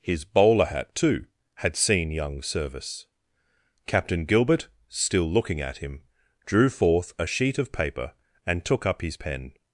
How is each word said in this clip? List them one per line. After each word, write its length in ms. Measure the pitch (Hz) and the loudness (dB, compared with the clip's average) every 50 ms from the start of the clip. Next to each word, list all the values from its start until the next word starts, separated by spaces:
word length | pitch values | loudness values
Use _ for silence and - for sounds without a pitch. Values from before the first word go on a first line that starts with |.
His 240 | _ - 90 80 - | _ -2 -4 -4 -4
bowler 400 | _ _ 98 101 110 113 104 87 | _ _ 6 8 8 8 6 4
hat, 280 | - 76 69 - _ _ | 2 0 -6 -6 _ _
too, 300 | - - 156 110 62 - _ _ _ _ _ _ | 0 0 2 2 0 -4 _ _ _ _ _ _
had 200 | - - 92 78 | -4 -4 -4 -2
seen 340 | - - - 104 92 82 78 | 0 0 2 2 0 0 -2
young 300 | 78 78 73 73 71 67 | -4 -4 -6 -6 -8 -10
service. 640 | - - - 90 76 67 65 - - - - - - _ _ _ _ _ _ _ _ _ _ _ _ _ _ _ _ | -10 -6 -6 -6 -6 -6 -10 -12 -12 -12 -14 -14 -16 _ _ _ _ _ _ _ _ _ _ _ _ _ _ _ _
Captain 380 | - - 95 - - 98 87 80 | -2 -2 -2 0 0 -4 -4 0
Gilbert, 440 | 73 101 113 127 120 120 - - - _ _ _ | 2 4 4 4 4 2 0 0 -12 _ _ _
still 420 | _ - - - - - 92 85 80 | _ -6 -6 -4 0 0 0 0 2
looking 320 | 87 117 - - 90 76 | 0 0 0 0 -6 -6
at 180 | 71 65 67 - | -6 -8 -8 -10
him, 240 | 73 71 69 67 _ _ _ _ _ _ _ _ _ | -12 -12 -12 -14 _ _ _ _ _ _ _ _ _
drew 220 | - 95 107 127 135 | 0 2 4 4 4
forth 440 | - - 101 85 82 87 87 - - - | 2 2 2 4 4 2 0 -4 -8 -6
a 80 | 85 | -6
sheet 340 | - - - 127 135 131 - | -4 -2 -2 -2 -2 0 -4
of 140 | 131 - | -6 -4
paper, 400 | - - 80 71 - 65 62 - _ _ _ _ _ _ _ | -4 -4 -4 -4 -4 -8 -10 -10 _ _ _ _ _ _ _
and 180 | - 87 87 - | -4 -4 -4 0
took 220 | - 135 120 - | 0 -2 0 0
up 160 | 98 90 - | -2 -2 -2
his 140 | - 80 - | -6 -8 -8
pen. 380 | - - 76 71 67 65 64 _ _ _ _ | -8 -8 -8 -8 -8 -10 -14 _ _ _ _